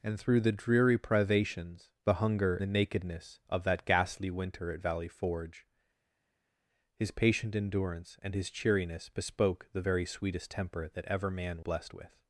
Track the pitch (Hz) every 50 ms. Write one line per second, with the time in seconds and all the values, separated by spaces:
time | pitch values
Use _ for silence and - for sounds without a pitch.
0 | - 107 107 104 - - 123 117 110 113 107 101 - 120 120 120 123 127 120 117
1 | - - 110 104 104 98 104 104 107 - - 90 85 85 87 - - _ _ _
2 | _ 104 101 95 110 110 107 101 101 92 90 - 98 98 101 104 104 - - 98
3 | 87 87 85 82 - - - _ _ - - 95 90 95 92 85 _ - 95 87
4 | 90 - - - 95 95 90 92 92 92 - - 87 85 82 78 82 87 82 85
5 | 85 85 - _ 104 90 85 82 82 80 - - _ _ _ _ _ _ _ _
6 | _ _ _ _ _ _ _ _ _ _ _ _ _ _ _ _ _ _ _ _
7 | 110 - - - 117 117 113 - - 110 101 107 101 98 95 98 95 92 85 85
8 | 85 - - _ - 95 90 101 92 - - - - 113 104 98 90 85 82 80
9 | - - _ - - - - - 107 95 90 _ - _ - 95 92 98 92 90
10 | 90 - - - 101 98 90 87 - - - - 98 90 - 85 80 78 _ 90
11 | - - 101 95 98 98 92 90 90 90 85 82 80 87 82 80 - - - -
12 | - - _ _ _